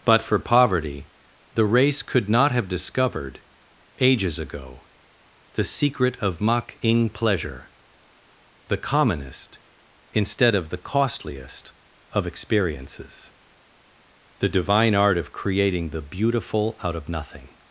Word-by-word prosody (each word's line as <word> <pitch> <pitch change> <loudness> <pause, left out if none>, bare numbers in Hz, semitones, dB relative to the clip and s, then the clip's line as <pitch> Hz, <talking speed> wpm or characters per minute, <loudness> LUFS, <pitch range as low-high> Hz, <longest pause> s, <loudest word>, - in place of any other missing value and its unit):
But 115 -1 +5
for 110 -2 +1
poverty, 90 - +2 0.4
the 110 - +3
race 130 +7 +4
could 120 -5 -1
not 125 +6 +5
have 120 -5 0
discovered, 90 - -2 0.6
ages 105 - +3
ago, 65 -4 -11 0.7
the - - 0
secret 130 -4 +1
of 95 -6 -2
mak 115 +2 0
ing 115 0 +3
pleasure 100 - -2 1.0
the - - +1
commonest 70 -3 -2 0.5
instead 110 +2 +3
of 85 -5 -2
the 90 - -5
costliest 85 - -4 0.4
of - - 0
experiences, 80 -11 -3 1.1
the - - +1
divine 105 +4 +3
art 100 -2 +4
of 85 - -5
creating 95 -4 0
the 80 +1 -6
beautiful 110 +6 -2
out 85 -2 -3
of 80 -2 -9
nothing 80 -2 -8
100 Hz, 120 wpm, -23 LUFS, 80-115 Hz, 1.1 s, But